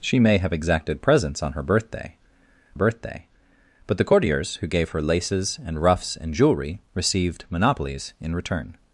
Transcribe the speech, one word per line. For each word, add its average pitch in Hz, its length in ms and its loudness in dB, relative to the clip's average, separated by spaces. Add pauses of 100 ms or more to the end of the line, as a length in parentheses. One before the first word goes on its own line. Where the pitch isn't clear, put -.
She - 160 0
may 110 220 6
have 90 120 -2
exacted 80 520 -2
presents 98 400 2
on 71 100 -4
her 76 80 -6
birthday - 540 -2 (580)
birthday; - 520 -2 (640)
but - 100 0
the - 60 2
courtiers 82 540 4
who - 100 -6
gave 82 220 0
her 80 120 -2
laces 87 640 0
and 80 160 -4
ruffs 90 340 2
and 80 200 -6
jewelry 85 460 2 (120)
received 87 560 -2
monopolies 82 720 -2
in 80 140 -4
return. 85 400 -6 (180)